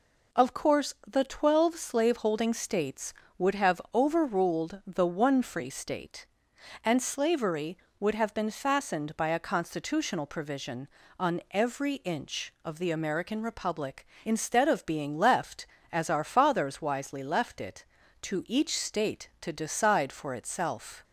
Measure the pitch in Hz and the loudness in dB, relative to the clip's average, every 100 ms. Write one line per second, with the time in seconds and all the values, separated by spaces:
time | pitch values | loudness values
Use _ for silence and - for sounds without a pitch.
0 | _ _ _ - 247 - 302 294 262 - | _ _ _ 2 4 4 4 4 2 -10
1 | - 269 269 - 294 311 330 330 - 226 | -2 -2 -2 2 4 6 4 0 -2 2
2 | 226 240 220 214 226 226 - 196 139 - | 2 2 0 0 0 -2 -2 -2 -2 -6
3 | - - - _ 180 202 196 180 - 226 | -12 -14 -20 _ 0 4 4 2 -2 2
4 | 294 330 294 196 185 160 165 196 196 190 | 2 2 2 2 2 2 -2 -8 -8 0
5 | 175 175 262 269 - - 123 - - 101 | 0 4 4 4 0 -6 -8 -10 -8 -8
6 | - - - _ _ _ - - 220 254 | -8 -18 -20 _ _ _ -20 -4 0 2
7 | - - 294 330 214 160 151 190 _ _ | 0 0 0 2 0 -2 -4 -10 _ _
8 | 208 214 214 - 214 - 277 277 - 160 | -2 0 -2 0 -4 -2 0 0 0 -4
9 | 151 - 160 165 - 185 175 170 - 311 | -4 -2 -2 -2 0 -2 -2 -8 -4 -2
10 | 294 180 143 - 147 139 - 123 139 _ | -2 -4 -6 -8 -6 -8 -6 -10 -12 _
11 | - - 180 170 - 196 240 - 285 277 | -20 -4 -2 -2 -2 0 0 0 -4 -4
12 | 180 156 - - - _ 170 156 175 160 | -4 -6 -6 -8 -8 _ -10 -4 -2 0
13 | 156 156 180 220 226 - 185 160 135 - | 0 -2 -2 -4 -4 -4 -4 -2 -6 -8
14 | - - 220 220 - 240 302 226 - 156 | -20 -10 -2 -2 2 4 4 2 0 -4
15 | 143 151 220 202 123 - - - _ 165 | -2 2 4 4 0 -14 -18 -20 _ -4
16 | 160 151 147 247 294 214 139 - 151 139 | 0 0 4 6 6 4 -2 -2 -2 -2
17 | 139 139 135 185 240 - 98 - - _ | -4 -8 -2 0 -2 -6 -12 -12 -20 _
18 | _ _ - 185 - 247 311 - - 208 | _ _ -4 -4 0 0 0 -2 -2 -2
19 | 214 110 - _ - 151 156 - 214 196 | -2 -4 -14 _ -10 -6 -6 2 4 4
20 | 135 - 147 123 - - 165 110 - - | 0 -6 -8 -8 -8 -4 -2 -4 -10 -18
21 | - | -20